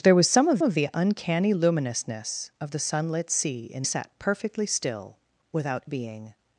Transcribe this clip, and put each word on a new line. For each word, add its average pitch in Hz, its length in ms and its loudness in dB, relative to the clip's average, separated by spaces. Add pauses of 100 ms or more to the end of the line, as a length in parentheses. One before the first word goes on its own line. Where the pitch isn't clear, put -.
There 185 120 10
was 175 120 6
some 269 200 4
of 277 140 4
of 233 140 2
the 147 180 2
uncanny 185 600 0
luminousness 139 960 -2 (120)
of 147 100 -8
the 151 80 -6
sunlit 160 500 -4
sea 120 440 -4
in 131 100 -6
sat 135 340 -4
perfectly 208 480 -2
still, 107 520 -6 (340)
without 139 320 -2
being. 110 480 -8 (280)